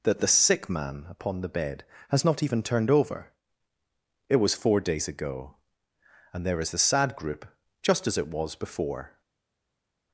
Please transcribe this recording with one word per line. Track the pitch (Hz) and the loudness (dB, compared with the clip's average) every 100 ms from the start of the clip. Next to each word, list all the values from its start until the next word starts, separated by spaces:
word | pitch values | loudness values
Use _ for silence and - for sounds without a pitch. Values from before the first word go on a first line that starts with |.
That | - 101 | 2 2
the | 98 | 2
sick | - - 190 - | 4 4 2 0
man | 85 71 71 78 | -2 -2 -8 -12
upon | 87 104 92 | -6 -6 -4
the | 90 | -4
bed | 87 73 69 - - - | -4 -4 -6 -14 -20 -2
has | 139 | 2
not | 170 147 | 2 0
even | 147 117 | 0 -2
turned | - 120 110 | 0 0 4
over? | 147 - 82 - _ _ _ _ _ _ _ _ _ _ | 4 2 -6 -14 _ _ _ _ _ _ _ _ _ _
It | 135 | 4
was | 101 | 4
four | - 117 104 | 2 2 2
days | 92 78 - | 2 -2 -4
ago, | 76 73 65 67 - _ _ _ _ _ - _ | -6 -6 -6 -12 -18 _ _ _ _ _ -20 _
and | 90 | -4
there | 90 85 | 0 0
is | 80 | -2
the | 82 | 0
sad | - 139 139 - | 2 2 0 -2
group | 78 76 - _ _ _ | -8 -8 -12 _ _ _
just | - 185 - | 0 2 0
as | 98 | -2
it | 76 | -4
was | 78 80 | -4 -6
before. | - 101 - 76 65 65 _ _ _ _ _ _ _ _ _ _ | -6 -10 -4 -4 -6 -12 _ _ _ _ _ _ _ _ _ _